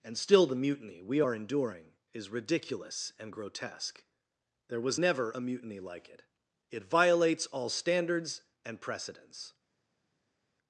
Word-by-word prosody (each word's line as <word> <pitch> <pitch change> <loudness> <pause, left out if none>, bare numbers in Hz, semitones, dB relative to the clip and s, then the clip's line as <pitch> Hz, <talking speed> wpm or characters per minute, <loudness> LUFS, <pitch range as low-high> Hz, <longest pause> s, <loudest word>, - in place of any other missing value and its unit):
And 115 +1 -11
still 190 - +8
the 130 - -2
mutiny 130 -9 -3
we 130 +11 +1
are 125 -6 +3
enduring 110 - -4 0.2
is 105 -4 -10
ridiculous 120 +9 -4
and - - -13
grotesque. - - -8 0.6
There 120 -1 -4
was 135 +5 0
never 170 -9 +2
a 130 - -7
mutiny 125 -5 -7
like 90 -2 -14
it. - - -24 0.5
It 115 -3 -9
violates 165 - +5
all 125 -4 -5
standards 170 -2 0 0.2
and - - -10
precedents. - - -9
125 Hz, 135 wpm, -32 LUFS, 110-165 Hz, 0.6 s, still